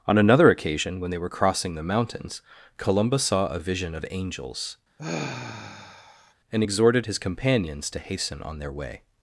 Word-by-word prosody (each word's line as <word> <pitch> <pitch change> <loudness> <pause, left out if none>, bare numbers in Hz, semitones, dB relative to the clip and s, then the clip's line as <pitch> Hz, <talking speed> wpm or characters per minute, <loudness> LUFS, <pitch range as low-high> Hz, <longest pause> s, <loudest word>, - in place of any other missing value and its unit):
On 105 - +5
another 105 +4 +9
occasion 85 +5 0
when 90 0 -6
they 90 - -4
were 90 +1 -6
crossing 95 -2 0
the 75 - -9
mountains, 110 +7 -3 0.4
Columba 105 +7 +1
saw 100 -8 +2
a 85 - -6
vision 90 0 -4
of 80 - -8
angels, 95 -2 -7 1.8
and 110 -1 +1
exhorted 110 +3 +4
his 100 -2 -3
companions 95 - -1
to - - -8
hasten - - -5
on 80 -1 -11
their 70 -1 -9
way. 70 -2 -11
95 Hz, 155 wpm, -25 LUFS, 85-110 Hz, 1.8 s, another